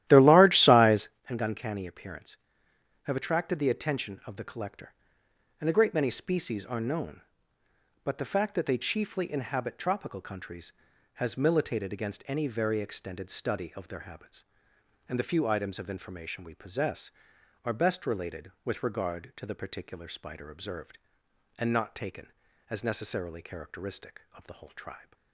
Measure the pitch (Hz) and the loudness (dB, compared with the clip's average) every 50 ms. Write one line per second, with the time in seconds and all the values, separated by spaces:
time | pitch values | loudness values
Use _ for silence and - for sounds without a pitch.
0 | _ _ 147 139 131 147 156 180 190 185 - - - 147 123 117 113 110 107 101 | _ _ 10 12 12 12 12 12 10 10 8 6 10 10 10 10 10 8 6 4
1 | - - _ _ _ - 127 110 107 110 107 - - 110 107 98 92 87 - - | 2 -6 _ _ _ -8 -4 -4 -2 -4 -4 -6 -6 -6 -6 -6 -6 -8 -12 -14
2 | - 95 82 76 - - - _ _ _ _ _ _ _ _ _ _ _ _ _ | -14 -12 -12 -12 -14 -16 -20 _ _ _ _ _ _ _ _ _ _ _ _ _
3 | _ - 131 131 - - 165 165 165 - 180 147 147 127 117 - - 156 143 127 | _ -4 -4 -4 -2 -2 -2 -2 0 -2 -4 0 2 0 0 0 -2 -4 -2 -2
4 | - - 98 - - - 98 101 107 - - 117 107 101 - - - - _ _ | -4 -8 -10 -12 -12 -14 -12 -10 -12 -10 -8 -8 -8 -8 -10 -14 -20 -20 _ _
5 | _ _ _ _ _ _ _ _ _ _ _ _ 156 160 160 208 226 214 - 160 | _ _ _ _ _ _ _ _ _ _ _ _ -2 0 4 4 2 4 2 0
6 | 143 127 - - - - 180 175 - - 117 101 98 - 123 113 113 120 156 165 | 0 0 -2 -4 -4 -2 -2 -2 -2 -4 -6 -6 -4 -6 -6 -4 -2 -2 -2 -4
7 | 117 80 73 - - _ _ _ _ _ _ _ _ _ _ _ _ _ _ _ | -4 -6 -10 -18 -20 _ _ _ _ _ _ _ _ _ _ _ _ _ _ _
8 | _ 143 135 - 139 - - 196 208 208 - 175 156 - 131 120 - - - 214 | _ -6 -4 -4 -6 -2 0 0 0 0 -2 -2 0 0 -2 0 0 -2 -2 -2
9 | 214 - - 190 180 - 156 139 120 - 143 131 120 120 - - - 180 196 208 | -4 -4 -4 -6 -4 -4 -4 -6 -4 -2 -4 -4 -4 -4 -8 -4 -2 -2 -2 -2
10 | - 135 - 95 - - 98 90 - - 87 87 82 - _ _ _ _ _ _ | -4 -10 -10 -10 -10 -10 -12 -10 -10 -12 -12 -14 -14 -18 _ _ _ _ _ _
11 | _ _ _ - 123 117 - 131 135 160 170 160 - - 127 107 98 92 101 95 | _ _ _ -6 -4 -4 -2 0 2 2 2 2 0 0 -4 -4 -2 -4 -4 -4
12 | 107 101 98 - - - 135 151 151 135 110 113 110 110 110 107 104 - - - | -4 -6 -6 -8 -8 -6 -4 -4 -4 -4 -2 -2 0 0 0 -2 -2 -6 -10 -10
13 | - 98 90 92 95 92 - - - 123 107 92 90 82 - 98 92 - 101 85 | -10 -10 -10 -8 -8 -6 -6 -4 -2 -2 -4 -4 -6 -10 -10 -14 -12 -10 -12 -12
14 | - 90 82 - - - - - - _ _ _ _ _ _ _ _ _ _ _ | -12 -12 -16 -16 -18 -20 -20 -20 -20 _ _ _ _ _ _ _ _ _ _ _
15 | _ - 131 120 120 - 175 165 143 110 107 104 101 101 95 - 92 101 98 92 | _ -4 -4 -4 -2 0 0 0 2 2 0 0 0 -4 -6 -8 -6 -8 -8 -8
16 | - - 92 85 82 78 - - 87 82 80 _ - 95 95 123 151 143 90 - | -8 -12 -12 -10 -10 -10 -10 -10 -12 -16 -16 _ -16 -8 -2 -2 -2 -2 -2 -6
17 | - - _ _ - _ _ _ _ _ _ _ _ 120 113 110 165 185 180 - | -12 -14 _ _ -20 _ _ _ _ _ _ _ _ -6 -2 2 0 0 0 0
18 | - 139 113 95 87 85 80 76 78 92 _ _ _ 123 110 - - 120 101 107 | -4 -4 -4 -2 -4 -8 -8 -10 -14 -16 _ _ _ -6 -4 -2 -4 -4 -2 -2
19 | 95 87 85 87 92 90 _ - - 101 101 - 98 - - 95 85 - - 85 | -4 -4 -4 -6 -12 -16 _ -14 -10 -10 -8 -8 -8 -10 -8 -10 -10 -12 -14 -14
20 | 85 80 - - - 76 76 - 73 76 76 85 90 104 90 82 76 _ - - | -12 -12 -14 -12 -12 -14 -14 -12 -14 -16 -14 -12 -10 -10 -8 -10 -10 _ -20 -20
21 | _ _ _ _ _ _ _ _ _ _ _ - 117 117 117 117 107 - _ - | _ _ _ _ _ _ _ _ _ _ _ -4 -2 0 0 0 -2 -2 _ -8
22 | 117 98 - - - - _ _ _ _ _ _ _ _ 113 104 110 117 107 - | -8 -8 -8 -10 -18 -18 _ _ _ _ _ _ _ _ -8 -4 -2 -4 -4 -4
23 | 107 - - 104 90 87 80 85 - - 95 82 78 - - 90 92 98 - - | -6 -6 -4 -4 -6 -6 -10 -12 -14 -12 -12 -12 -12 -12 -12 -10 -8 -8 -8 -10
24 | - - _ - - _ - - _ - - - - 73 - - - - 69 - | -14 -16 _ -20 -20 _ -20 -20 _ -20 -20 -18 -20 -18 -18 -14 -14 -14 -16 -16
25 | - _ - _ _ _ | -20 _ -20 _ _ _